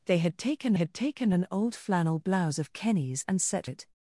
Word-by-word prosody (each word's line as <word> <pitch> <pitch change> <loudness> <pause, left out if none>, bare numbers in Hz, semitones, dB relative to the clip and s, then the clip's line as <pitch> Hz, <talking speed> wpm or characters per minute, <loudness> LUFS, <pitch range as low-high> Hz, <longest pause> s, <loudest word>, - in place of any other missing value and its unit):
They 185 - +4
had 170 -1 0
taken 265 -3 0
had 170 -5 +1
taken 260 -4 0
an 180 0 +2
old 220 +4 0
flannel 170 -5 0
blouse 175 -3 0
of 150 -3 -5
Kenny's 155 - -1
and 185 -1 +1
set 195 -6 0
it. 125 0 -11
185 Hz, 205 wpm, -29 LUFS, 160-220 Hz, -, They